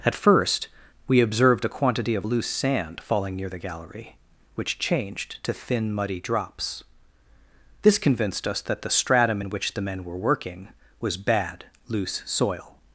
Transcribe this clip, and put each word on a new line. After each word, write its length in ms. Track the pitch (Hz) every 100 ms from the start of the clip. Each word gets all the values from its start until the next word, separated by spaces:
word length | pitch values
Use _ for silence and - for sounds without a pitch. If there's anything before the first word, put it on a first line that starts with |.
At 120 | 120
first, 520 | - 208 170 90 - - - - _ -
we 120 | 127
observed 460 | 113 107 127 120
a 40 | 113
quantity 460 | - 135 117 120
of 120 | 107
loose 240 | 101 120 -
sand 520 | - 135 127 80 82
falling 360 | - 107 98 95
near 140 | 95
the 80 | 90
gallery, 580 | 90 82 85 110 113 _ _ _ _
which 240 | - 104 -
changed 640 | - 160 98 - - -
to 100 | -
thin, 380 | 104 - 120 110
muddy 280 | 104 101 92
drops. 640 | - 113 90 - - - - - - _ _ - - _ - -
This 160 | 208 202
convinced 480 | 147 120 104 - 104
us 140 | 98
that 200 | - 110
the 80 | -
stratum 500 | - - 127 117 104
in 120 | 98
which 240 | 98 -
the 80 | -
men 220 | 98 95
were 140 | 90 90
working 520 | 107 147 90 90 95 - _ _
was 180 | 110 92
bad, 480 | 101 110 85 - - _ -
loose 360 | 110 92 - -
soil. 500 | - 110 87 - - _